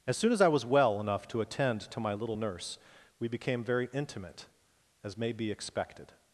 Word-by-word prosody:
As 125 - +1
soon 225 +2 +4
as 230 -4 +3
I 195 - +11
was 145 -7 +3
well 125 -5 +6
enough 100 -1 -2
to 115 - -2
attend 110 +1 0
to 95 - -9
my 105 -2 -1
little 110 +1 -4
nurse, 105 -5 -5 0.4
we 115 - -3
became 120 +1 -2
very 125 0 0
intimate, 130 - -7 0.6
as 105 0 -9
may 115 0 -1
be 110 -2 -4
expected. - - -7
115 Hz, 200 wpm, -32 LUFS, 105-130 Hz, 0.6 s, I